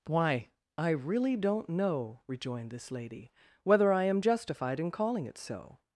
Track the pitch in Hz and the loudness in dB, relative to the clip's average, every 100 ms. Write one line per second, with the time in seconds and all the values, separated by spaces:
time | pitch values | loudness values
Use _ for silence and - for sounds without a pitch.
0 | - 165 160 127 - _ _ - 165 156 | 0 2 4 2 -4 _ _ -4 0 0
1 | 131 233 262 247 196 214 185 170 196 147 | 0 0 0 2 0 0 -2 -2 0 -2
2 | 113 120 - 131 135 123 117 123 - 127 | -4 -10 -10 -8 -6 -6 -8 -12 -10 -10
3 | 117 113 123 _ _ _ 190 208 202 185 | -8 -14 -16 _ _ _ 4 6 6 4
4 | 190 196 208 233 - 147 127 135 170 - | 4 2 2 2 -2 -4 -4 -2 -4 -4
5 | 214 240 135 - - 101 - 135 _ | -4 -4 -6 -10 -12 -12 -12 -20 _